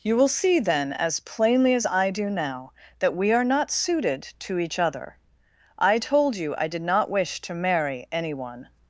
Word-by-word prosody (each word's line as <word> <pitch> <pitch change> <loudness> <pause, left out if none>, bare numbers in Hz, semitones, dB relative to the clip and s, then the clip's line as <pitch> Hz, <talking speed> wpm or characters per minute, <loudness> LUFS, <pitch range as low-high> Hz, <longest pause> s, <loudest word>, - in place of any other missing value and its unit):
You 225 +1 +1
will 265 +3 +6
see 350 +5 +3
then 140 - 0
as 165 0 -1
plainly 250 +3 +3
as 245 - 0
I 190 +1 +2
do 205 +1 -3
now 135 -8 -5 0.3
that - - +2
we 200 +5 +1
are 245 +1 +4
not 275 +3 +1
suited 325 - 0 0.2
to 185 -2 -5
each 170 +1 -3
other. 170 -3 -3 0.6
I 220 - +4
told 285 -1 +2
you 155 -4 -4
I 155 - -1
did 170 0 -6
not 185 +5 +1
wish 190 -5 -1
to 180 - -8
marry 165 -7 -1
any 165 -2 -3
one. 125 -2 -11
185 Hz, 195 wpm, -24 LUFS, 160-240 Hz, 0.6 s, will